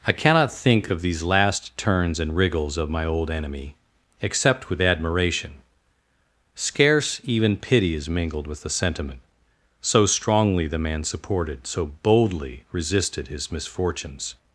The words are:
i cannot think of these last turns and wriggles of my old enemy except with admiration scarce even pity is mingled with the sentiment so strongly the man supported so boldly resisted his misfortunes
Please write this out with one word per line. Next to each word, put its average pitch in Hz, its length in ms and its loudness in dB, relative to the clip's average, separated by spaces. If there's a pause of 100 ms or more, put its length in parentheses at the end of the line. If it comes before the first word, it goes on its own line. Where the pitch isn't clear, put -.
i 113 60 2
cannot 156 400 4
think 113 380 2
of 85 120 -2
these 85 220 -2
last 95 540 2
turns 90 420 0
and 78 160 -2
wriggles 82 420 0
of 78 120 -2
my 80 160 -2
old 80 240 -2
enemy 73 480 -8 (440)
except - 480 0
with 92 120 -2
admiration 85 800 0 (920)
scarce - 680 0
even 110 340 2
pity 98 380 2
is 76 160 -6
mingled 78 380 -4
with 73 160 -10
the - 80 -8
sentiment 73 500 -4 (600)
so 107 260 4
strongly 98 600 2
the 80 120 -4
man 78 260 -4
supported 80 640 -6
so 85 200 -4
boldly 90 840 0
resisted 87 560 -2
his - 220 -10
misfortunes 78 840 -6 (200)